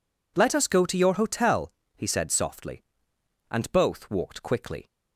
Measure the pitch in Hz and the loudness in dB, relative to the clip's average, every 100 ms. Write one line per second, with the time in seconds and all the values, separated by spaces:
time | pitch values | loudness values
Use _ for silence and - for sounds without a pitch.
0 | _ _ _ 165 247 302 - 185 180 185 | _ _ _ 2 2 2 2 2 2 2
1 | 180 190 220 - 233 107 71 _ _ _ | 2 2 -2 0 0 0 -2 _ _ _
2 | 104 - 82 - 76 - - 64 _ _ | -4 -2 -2 -2 -2 -4 -12 -12 _ _
3 | _ _ _ _ _ 117 - 185 139 87 | _ _ _ _ _ -4 0 2 2 -2
4 | - 98 76 - - 120 - 71 - _ | -6 -6 -6 -12 -4 -4 -4 -10 -12 _
5 | _ | _